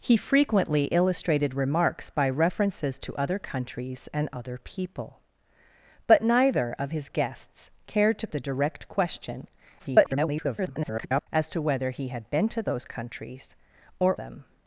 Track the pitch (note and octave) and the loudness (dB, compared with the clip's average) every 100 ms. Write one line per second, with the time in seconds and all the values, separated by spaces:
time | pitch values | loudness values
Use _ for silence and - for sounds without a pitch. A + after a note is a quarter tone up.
0 | - A#3 - C#4 C#4+ G#3 - D3+ C#3+ F3 | 4 4 6 2 4 2 4 2 2 2
1 | F#3 F3+ - D3 C#3+ C3 C3+ D#3 E3 - | 2 0 2 2 2 0 0 2 0 0
2 | - - C3+ C3 E3 - G3+ - C#3 - | -6 0 0 2 0 2 -2 0 -4 -4
3 | - - C#3 G3 - C3 B2 - B2+ B2+ | -8 -4 -2 -2 -4 -6 -6 -8 -8 -8
4 | - D3+ D3+ B2+ B2 B2+ - - F#3 - | -6 -4 -4 -4 -8 -10 -10 -6 -6 -6
5 | A#2 - _ _ _ _ _ _ - - | -10 -14 _ _ _ _ _ _ -20 -16
6 | - - A3+ A#3+ C4+ F3+ A#2+ - C#3 D#3 | 6 6 8 4 4 2 0 -2 -4 -4
7 | C#3+ - B2+ C3 - - - - - G#3+ | -2 -2 -2 -4 -14 -16 -18 -18 -4 2
8 | G#3+ G#3+ G#3 D3 C#3 C3 D3 - - - | 2 2 -4 -4 -4 0 0 -2 -6 -2
9 | F3 - - B2+ - _ - - - C3 | -2 -4 -8 -10 -12 _ -20 -12 4 4
10 | - C3+ D3 D3+ C#3+ A#2 F#3 C#3 D#3 A2+ | 4 0 0 0 -2 -2 -4 -2 -2 -4
11 | - - _ D#3 D3+ E3+ D3+ C3+ C3 B2+ | 0 -2 _ -2 0 -2 0 0 -2 -4
12 | C3 B2+ A2+ D3 A3 - G3+ B2 - - | -6 -6 -2 0 0 0 -2 -4 -4 -10
13 | A#2 - B2+ C3 - - _ _ - - | -10 -10 -12 -12 -16 -20 _ _ -20 0
14 | F3+ - A#2+ D3+ - _ | 2 2 -6 -14 -18 _